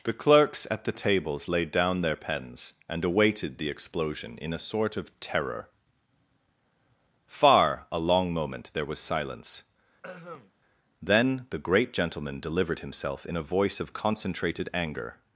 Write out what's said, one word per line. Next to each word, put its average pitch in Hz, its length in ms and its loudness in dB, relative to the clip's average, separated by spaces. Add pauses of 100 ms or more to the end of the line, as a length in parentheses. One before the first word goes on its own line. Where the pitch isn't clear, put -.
The 113 100 -2
clerks 147 580 6
at 107 140 -4
the 113 60 0
tables 78 560 0
laid 85 240 0
down 90 300 2
their 80 140 0
pens, 65 580 -6 (160)
and 82 160 -4
awaited 90 540 2
the 76 100 -4
explosion - 680 -6
in 80 120 -6
a 80 80 -4
sort 107 380 -2
of 90 220 -10
terror. 64 500 -4 (1600)
Far 85 640 6
a 85 80 -2
long 87 340 2
moment 67 400 -6
there 78 120 -4
was 73 140 -6
silence. 69 600 -4 (1400)
Then 123 480 2
the - 80 -6
great 95 360 2
gentleman 73 460 -4
delivered 82 400 -2
himself 69 460 -6
in 85 100 -6
a 78 140 -6
voice 95 300 2
of 80 140 -8
concentrated 90 760 -4
anger. 76 440 -6 (200)